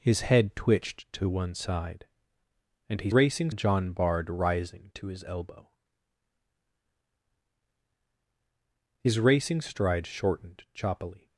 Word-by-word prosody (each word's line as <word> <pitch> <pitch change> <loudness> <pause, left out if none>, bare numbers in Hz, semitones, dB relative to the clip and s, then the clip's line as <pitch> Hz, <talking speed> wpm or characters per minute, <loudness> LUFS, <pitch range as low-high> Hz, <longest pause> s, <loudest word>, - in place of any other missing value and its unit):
His 115 -3 +3
head 115 -6 +4
twitched - - 0
to 95 - -2
one 90 -1 -3
side 90 -2 -6 0.8
and 105 - -3
he 100 - -3
racing 140 - +4
John 100 - 0
Bard 85 -3 0
rising 90 +2 -3
to 100 - -11
his 95 0 -10
elbow. 90 -1 -11 3.3
His 115 -3 +2
racing 140 +6 +4
stride 90 - -1
shortened 95 -1 -4
choppily. - - -6
95 Hz, 105 wpm, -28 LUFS, 90-115 Hz, 3.3 s, head